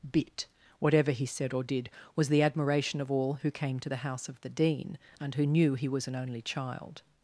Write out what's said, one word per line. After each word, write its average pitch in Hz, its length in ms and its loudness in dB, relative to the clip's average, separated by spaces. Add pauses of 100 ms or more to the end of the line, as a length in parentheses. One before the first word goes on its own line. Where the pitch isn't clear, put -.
Bit, - 380 0 (320)
whatever 151 320 6
he 127 160 -2
said 131 260 -4
or 127 100 -2
did, 127 280 -4 (240)
was 151 140 2
the 147 120 6
admiration 147 600 2
of 135 100 -4
all 135 240 0
who 143 160 -2
came 135 300 -4
to - 80 -8
the 135 120 -6
house 131 300 -8
of 127 100 -16
the - 100 -12
dean, 156 480 0 (220)
and 143 140 -6
who 147 120 2
knew 151 280 4
he 131 160 -2
was 135 180 -4
an 131 80 -6
only 127 240 -6
child. - 640 -8 (220)